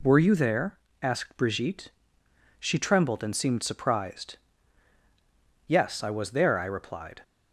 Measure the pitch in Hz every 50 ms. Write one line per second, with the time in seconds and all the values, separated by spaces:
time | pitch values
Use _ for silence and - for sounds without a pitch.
0 | - 131 135 151 160 196 214 160 143 117 107 113 160 202 - _ _ _ _ _
1 | - 131 120 - - - _ - 131 113 107 113 120 160 196 - - - _ _
2 | _ _ _ _ _ _ _ _ _ _ _ _ - - - 156 - - 202 190
3 | 170 127 110 - - 107 104 - - 135 123 110 - - 110 - - 131 117 104
4 | 98 92 - - - - - _ _ _ _ _ _ _ _ _ _ _ _ _
5 | _ _ _ _ _ _ _ _ _ _ _ _ _ - 151 180 - - - -
6 | - 104 104 107 104 95 113 139 180 160 113 92 90 98 98 95 - - - 85
7 | 82 80 - - - _ _ _ _ _